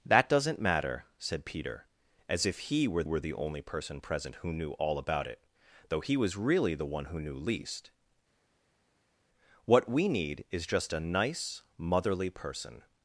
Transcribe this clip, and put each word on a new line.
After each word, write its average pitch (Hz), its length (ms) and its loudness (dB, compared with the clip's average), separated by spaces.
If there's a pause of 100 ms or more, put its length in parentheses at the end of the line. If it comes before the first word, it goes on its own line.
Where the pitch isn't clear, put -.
"That 120 260 6
doesn't 143 300 4
matter," 71 460 2 (140)
said - 260 -6
Peter, 65 400 -8 (420)
as 90 200 0
if 92 100 0
he 147 300 0
were 85 160 2
were 78 160 0
the 76 160 -4
only 73 260 -4
person 73 400 -8
present 73 360 -6
who 87 140 -4
knew 80 200 -4
all 76 260 0
about 71 300 -2
it, - 160 -12 (460)
though 78 100 0
he 139 180 0
was 98 180 0
really 117 380 2
the 73 140 -4
one 71 180 -4
who 80 160 -6
knew 73 140 -6
least. - 560 -6 (1800)
"What 117 200 8
we 151 220 2
need 80 420 0
is 85 140 -2
just 90 300 0
a 78 60 -2
nice 95 600 -2 (160)
motherly 90 540 0
person." - 540 -10 (200)